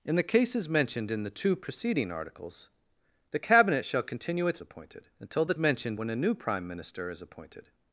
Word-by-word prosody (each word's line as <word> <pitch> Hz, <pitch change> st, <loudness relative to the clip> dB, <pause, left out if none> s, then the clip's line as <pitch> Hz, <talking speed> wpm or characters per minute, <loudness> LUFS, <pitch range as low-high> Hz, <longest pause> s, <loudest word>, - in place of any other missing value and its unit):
In 155 Hz, -, -1 dB
the 175 Hz, -, +4 dB
cases 235 Hz, -, +2 dB
mentioned 125 Hz, -8 st, 0 dB
in 110 Hz, -1 st, -2 dB
the 105 Hz, -, -5 dB
two 185 Hz, -, 0 dB
preceding 200 Hz, -, -3 dB
articles, 80 Hz, -1 st, -11 dB, 0.6 s
the -, -, -2 dB
Cabinet 230 Hz, +8 st, +6 dB
shall -, -, 0 dB
continue 175 Hz, 0 st, -3 dB
its 170 Hz, -1 st, -1 dB
appointed -, -, -18 dB
until 160 Hz, -, -1 dB
the 185 Hz, +2 st, 0 dB
mentioned 120 Hz, -8 st, 0 dB
when 110 Hz, +1 st, -5 dB
a 115 Hz, -, -3 dB
new 195 Hz, -, +1 dB
Prime 95 Hz, -, -4 dB
Minister 90 Hz, 0 st, -8 dB
is 85 Hz, 0 st, -13 dB
appointed. 90 Hz, -, -18 dB
150 Hz, 190 wpm, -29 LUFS, -, 0.6 s, Cabinet